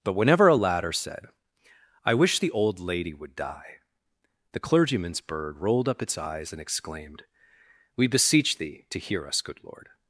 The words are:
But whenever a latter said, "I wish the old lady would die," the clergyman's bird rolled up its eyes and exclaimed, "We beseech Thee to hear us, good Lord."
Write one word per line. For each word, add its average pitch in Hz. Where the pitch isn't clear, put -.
But 98
whenever 147
a 160
latter 87
said, -
"I 117
wish 160
the 185
old 104
lady 87
would 71
die," -
the -
clergyman's 131
bird 76
rolled 117
up 123
its -
eyes 78
and 80
exclaimed, 76
"We 127
beseech 135
Thee 76
to 85
hear 80
us, -
good -
Lord." -